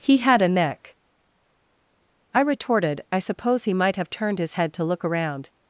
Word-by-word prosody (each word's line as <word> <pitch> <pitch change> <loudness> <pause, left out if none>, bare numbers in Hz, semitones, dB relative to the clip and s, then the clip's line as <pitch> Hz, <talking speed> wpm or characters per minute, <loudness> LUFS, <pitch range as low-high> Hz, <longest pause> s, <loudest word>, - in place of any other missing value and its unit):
"He 275 -1 +6
had 250 -3 +5
a 185 - +5
neck," 180 - -1 1.4
I 250 - +5
retorted. 230 - 0
"I 185 - +1
suppose 240 +5 -1
he 210 - -1
might 185 +1 +2
have 180 -4 -5
turned 210 -3 -3
his 165 -3 -3
head 165 -4 -2
to 165 -1 -3
look 175 +1 -3
around." 160 -5 -3
185 Hz, 180 wpm, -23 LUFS, 170-240 Hz, 1.4 s, He